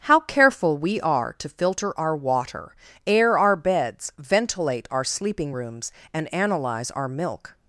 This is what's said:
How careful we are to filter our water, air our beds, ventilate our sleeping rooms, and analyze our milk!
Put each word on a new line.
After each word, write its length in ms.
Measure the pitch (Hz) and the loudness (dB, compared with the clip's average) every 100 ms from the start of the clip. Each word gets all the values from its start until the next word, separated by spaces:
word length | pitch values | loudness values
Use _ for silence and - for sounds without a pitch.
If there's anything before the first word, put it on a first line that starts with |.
How 140 | - 311 | 4 2
careful 600 | - 285 269 - 170 147 | 4 4 4 4 0 2
we 200 | 170 214 | 0 0
are 340 | 160 139 117 | 0 0 0
to 140 | - 143 | -8 -14
filter 480 | - 180 190 202 | -2 -2 0 -6
our 220 | - 160 156 | -2 -2 -2
water, 580 | 135 127 123 - 85 _ - - | 0 0 -2 -12 -14 _ -20 -10
air 320 | - 214 233 180 | 0 4 4 4
our 180 | 202 | 4
beds, 560 | 190 185 180 123 - - - | 4 2 2 0 -4 -16 -14
ventilate 720 | 139 196 233 190 151 123 - | 0 0 2 -2 -2 -2 -2
our 140 | 131 | -2
sleeping 500 | 131 - 202 202 147 | -2 -2 -4 -4 -6
rooms, 400 | 131 120 117 - - - | -6 -8 -10 -14 -16 -10
and 200 | 156 156 | -8 -4
analyze 560 | 175 208 180 127 113 120 | -2 0 0 -2 -4 -6
our 180 | - 135 | -6 -6
milk! 480 | 131 170 107 - _ | -4 -6 -6 -14 _